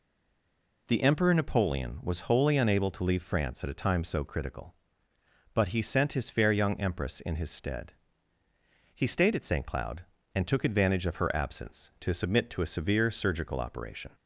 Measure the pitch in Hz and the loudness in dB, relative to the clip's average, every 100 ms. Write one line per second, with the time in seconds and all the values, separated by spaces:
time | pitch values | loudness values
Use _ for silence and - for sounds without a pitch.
0 | _ _ _ _ _ _ _ _ - 120 | _ _ _ _ _ _ _ _ -2 2
1 | 131 151 180 170 - 123 92 69 60 62 | 4 4 4 2 2 2 2 0 -4 -6
2 | 82 87 - 120 147 143 113 101 98 - | -4 -4 2 2 4 4 4 2 0 0
3 | 92 90 - 87 69 - 71 - 98 87 | 0 0 0 -2 -2 -4 -6 -2 0 0
4 | 82 80 71 80 67 57 - _ _ _ | 0 -4 -4 -6 -6 -10 -16 _ _ _
5 | _ _ _ _ _ - 98 113 107 - | _ _ _ _ _ 0 2 0 2 2
6 | 143 139 - - 107 104 104 - 95 87 | 2 -2 -2 2 4 4 2 0 -2 -2
7 | 69 - - 80 85 - 73 62 - _ | -6 -4 -4 -4 -4 -4 -4 -6 -10 _
8 | _ _ _ _ _ _ _ _ _ - | _ _ _ _ _ _ _ _ _ -2
9 | 127 - 190 214 - 73 - 67 55 82 | 0 4 2 2 0 -2 0 -4 -4 -8
10 | - _ _ 98 92 131 135 104 95 95 | -14 _ _ -2 0 0 2 2 4 2
11 | 90 - 87 76 69 - 55 - - _ | -2 -2 -2 0 -2 -6 -10 -12 -14 _
12 | - 85 90 113 - - 82 - 82 107 | -2 -2 2 2 0 -4 -2 -2 0 2
13 | 113 - 101 82 71 67 58 58 57 - | 2 0 0 0 -4 -4 -4 -8 -10 -12
14 | 60 _ | -16 _